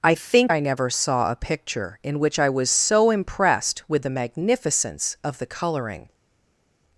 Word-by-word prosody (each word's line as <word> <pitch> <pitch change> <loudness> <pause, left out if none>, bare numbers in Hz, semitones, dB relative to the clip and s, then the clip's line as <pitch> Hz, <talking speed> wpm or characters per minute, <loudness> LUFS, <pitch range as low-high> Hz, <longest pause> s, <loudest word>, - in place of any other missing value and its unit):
I 165 0 +6
think 245 +6 +3
I 160 - +3
never 135 -3 -2
saw 125 -2 +1
a 120 - -5
picture 155 +3 -7
in 145 +1 -5
which 150 +1 0
I 145 -2 +3
was 130 -1 -1
so 215 - +5
impressed 195 -5 0
with 150 -2 -1
the 140 - -4
magnificence 135 - -1
of 145 -3 -7
the 125 - -7
coloring. 140 - -6
145 Hz, 165 wpm, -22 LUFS, 130-170 Hz, -, I